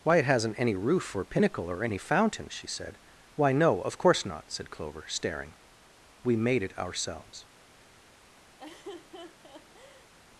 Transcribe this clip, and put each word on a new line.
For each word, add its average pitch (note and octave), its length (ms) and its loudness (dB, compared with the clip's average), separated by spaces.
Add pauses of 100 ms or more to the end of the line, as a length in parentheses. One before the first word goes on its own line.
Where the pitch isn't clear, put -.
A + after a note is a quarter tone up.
"Why E3 140 6
it C#3+ 80 4
hasn't A#2 340 2
any A#2+ 160 2
roof, B2 400 0
or F#2+ 80 0
pinnacle, G2+ 460 0
or F2+ 140 -4
any A2 140 -2
fountain!" G3+ 520 0
she - 180 -12
said. - 300 -10 (380)
"Why C#3+ 160 4
no, C3+ 300 4
of - 160 -6
course - 280 6
not," D#2 260 -8
said - 180 -10
Clover, D#2 380 -10
staring, D#2 460 -6 (720)
"we B2 120 4
made A#2 280 2
it F#2+ 140 -8
ourselves." - 680 -8 (3000)